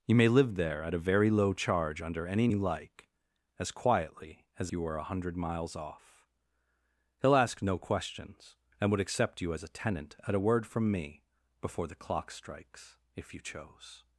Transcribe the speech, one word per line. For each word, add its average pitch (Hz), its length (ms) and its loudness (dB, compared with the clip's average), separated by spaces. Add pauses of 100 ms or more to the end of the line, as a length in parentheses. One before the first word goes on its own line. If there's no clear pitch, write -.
You 113 100 6
may 117 120 8
live 120 280 4
there 78 280 -2
at 82 100 -2
a 87 60 0
very 98 300 4
low 101 240 4
charge 85 480 -2
under 85 260 -6
any 107 200 0
you 104 100 2
like, 85 500 -4 (520)
as 107 120 -6
quietly 80 760 -2 (100)
as 90 140 -6
you 87 100 -4
were 80 160 -4
a 78 60 -6
hundred 90 340 -6
miles 85 380 -6
off. - 500 -14 (960)
He'll 139 140 6
ask 123 260 2
no 98 160 0
questions - 760 -6 (240)
and 101 120 4
would 101 80 2
accept - 420 -2
you 85 120 -2
as 78 100 -6
a 80 40 -14
tenant 80 480 -6 (120)
at 101 80 0
a 98 40 2
word 110 280 2
from 113 240 0
me 76 320 -4 (380)
before - 260 -6
the 76 80 -14
clock - 360 -6
strikes, - 680 -16 (180)
if - 180 -12
you - 60 -14
chose. - 680 -16 (140)